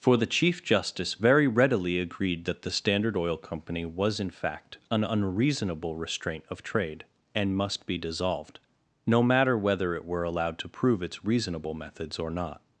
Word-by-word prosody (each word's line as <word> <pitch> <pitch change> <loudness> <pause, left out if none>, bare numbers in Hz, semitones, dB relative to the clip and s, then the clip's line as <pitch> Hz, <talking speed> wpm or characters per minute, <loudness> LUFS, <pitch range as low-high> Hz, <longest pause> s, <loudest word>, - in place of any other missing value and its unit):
For 125 -1 +6
the 115 - +2
Chief 175 +8 +3
Justice 90 - +1
very 135 +8 +6
readily 115 -8 +3
agreed 90 -1 -3
that 90 - -4
the - - -5
Standard 105 +1 +2
Oil 85 -2 0
Company 85 +1 -7
was, 100 +6 -1
in 95 -3 -3
fact, - - -7
an 110 -1 +2
unreasonable 100 - 0
restraint 80 0 -4
of - - -9
trade, 80 0 -3 0.3
and 100 -2 +1
must 100 +1 -2
be 90 -3 -3
dissolved, 85 +3 -4 0.5
no 115 +1 +5
matter 130 +1 +5
whether 100 -4 +1
it - - -6
were 85 +1 -3
allowed 85 -1 -2
to - - -6
prove 120 -8 +1
its 85 - -8
reasonable 90 -8 -1
methods 75 -2 -9
or 80 -1 -4
not. 85 -2 -6
95 Hz, 175 wpm, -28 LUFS, 85-115 Hz, 0.5 s, For